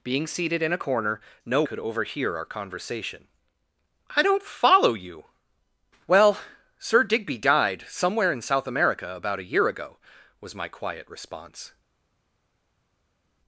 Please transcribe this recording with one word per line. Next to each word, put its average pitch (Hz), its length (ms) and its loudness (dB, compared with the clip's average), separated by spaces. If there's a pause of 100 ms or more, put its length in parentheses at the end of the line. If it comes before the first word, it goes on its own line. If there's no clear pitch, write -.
Being 135 240 0
seated 165 340 -2
in 160 120 0
a 180 40 -2
corner, 110 460 -2 (240)
no 131 180 2
could 117 160 -4
overhear 110 580 -2
our 82 80 -6
conversation. 98 840 -8 (880)
"I 294 60 4
don't 392 200 2
follow 240 520 4
you!" 90 320 -12 (800)
"Well, 196 340 6 (380)
Sir 240 260 2
Digby 185 340 0
died 120 500 2
somewhere 190 440 0
in 120 100 -6
South 139 240 0
America 120 480 -2
about 95 240 -4
a 92 60 -8
year 135 240 0
ago," - 300 -8 (420)
was 98 140 -14
my 87 120 -6
quiet 87 420 -8
response. - 680 -16 (1700)